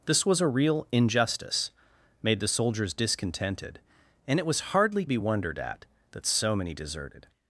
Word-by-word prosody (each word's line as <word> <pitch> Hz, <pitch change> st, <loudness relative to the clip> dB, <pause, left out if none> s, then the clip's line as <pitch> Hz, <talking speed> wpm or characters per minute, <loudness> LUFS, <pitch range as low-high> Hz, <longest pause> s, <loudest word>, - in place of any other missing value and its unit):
This 155 Hz, 0 st, +4 dB
was 190 Hz, -3 st, +4 dB
a 175 Hz, -, +4 dB
real 150 Hz, +3 st, +1 dB
injustice, 120 Hz, -1 st, +2 dB, 0.5 s
made 110 Hz, -1 st, +2 dB
the 105 Hz, -, -3 dB
soldiers 110 Hz, -4 st, 0 dB
discontented, 95 Hz, -3 st, -3 dB, 0.5 s
and 140 Hz, +6 st, +2 dB
it 185 Hz, -, -3 dB
was 155 Hz, -3 st, -1 dB
hardly 200 Hz, 0 st, +3 dB
be 125 Hz, -3 st, 0 dB
wondered 100 Hz, -7 st, -2 dB
at -, -, -8 dB, 0.3 s
that -, -, -13 dB
so 110 Hz, -1 st, +3 dB
many 90 Hz, -4 st, -4 dB
deserted. 75 Hz, -1 st, -11 dB
115 Hz, 160 wpm, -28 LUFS, 100-155 Hz, 0.5 s, This